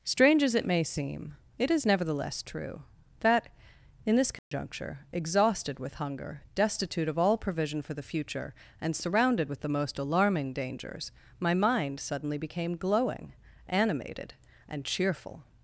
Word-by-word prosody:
Strange 290 +4 +7
as 265 -4 +3
it 230 - +3
may 175 -3 +3
seem, 150 0 -6 0.2
it 255 - +2
is 320 -5 +3
nevertheless 180 -8 +1
true, - - -9 0.4
that, 230 +1 +4 0.5
in 220 0 +3
this 260 +1 +4
conjuncture, 145 +1 -9
exhausted 175 - +2
with 130 +1 -8
hunger, 145 -1 -7
destitute 195 -5 +1
of 155 +1 -1
all 200 +6 +5
provision 155 -7 -3
for 155 - -7
the 145 - -7
future, 150 0 -6 0.3
and 160 0 -1
surrounded 210 - +2
with 145 - -6
the 150 - -5
most 145 -1 -1
alarming 155 -1 +2
dangers, 130 -1 -7 0.3
my 170 -1 +2
mind 185 - +2
suddenly 145 +2 -4
became 170 +3 -4
glowing, 210 +8 0 0.3
animated, 210 +4 -1 0.4
and 145 -3 -7
cheerful. 185 -4 -2
170 Hz, 145 wpm, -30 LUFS, 145-210 Hz, 0.5 s, Strange